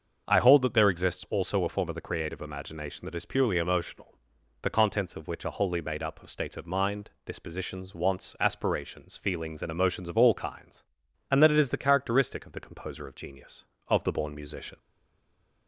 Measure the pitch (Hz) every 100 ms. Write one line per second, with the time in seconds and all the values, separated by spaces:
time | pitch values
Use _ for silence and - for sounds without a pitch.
0 | _ _ - 98 110 143 127 78 104 85
1 | 90 - - 104 92 98 87 - 85 82
2 | - 82 78 76 76 73 71 78 76 -
3 | 90 85 - 135 123 90 85 90 - -
4 | - _ _ _ _ _ - - 107 107
5 | 95 82 78 82 85 - 98 87 78 78
6 | 78 - - - 78 - 80 95 98 104
7 | 101 _ - 90 87 85 - 92 95 87
8 | 92 95 - - 104 - 98 80 73 -
9 | - - 101 85 80 78 82 82 92 -
10 | 85 87 123 - 82 - - - _ _
11 | _ _ _ 139 151 151 135 135 143 139
12 | - 120 127 - - 76 - 85 80 71
13 | 71 - 76 67 - - _ _ _ 104
14 | - 80 76 73 73 73 - - _ _
15 | _ _ _ _ _ _